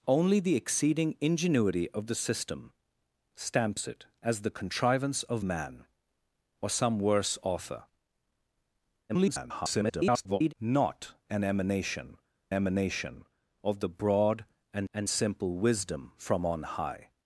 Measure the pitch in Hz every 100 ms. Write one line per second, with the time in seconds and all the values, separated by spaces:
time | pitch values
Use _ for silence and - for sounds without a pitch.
0 | - 139 180 208 185 131 - - 147 151
1 | 160 - 151 165 175 135 101 87 85 107
2 | 110 110 - 113 - 71 - _ _ _
3 | _ _ _ - - 127 110 104 - -
4 | - _ 113 110 104 - 92 - 123 131
5 | 139 135 - 120 95 85 69 64 - _
6 | _ _ _ _ _ _ 107 - 123 110
7 | 101 104 95 - 95 87 - 57 - _
8 | _ _ _ _ _ _ _ _ _ _
9 | - 92 95 - 123 - - 110 107 80
10 | 92 120 95 98 104 - 113 139 98 -
11 | - - _ 104 101 101 95 98 90 -
12 | 65 - _ _ _ 98 98 95 98 -
13 | 67 - - _ _ _ 98 101 98 85
14 | 104 101 104 110 107 _ _ 101 98 107
15 | 101 - 110 98 95 87 113 110 92 76
16 | 60 _ - 95 87 82 71 - 76 60
17 | - _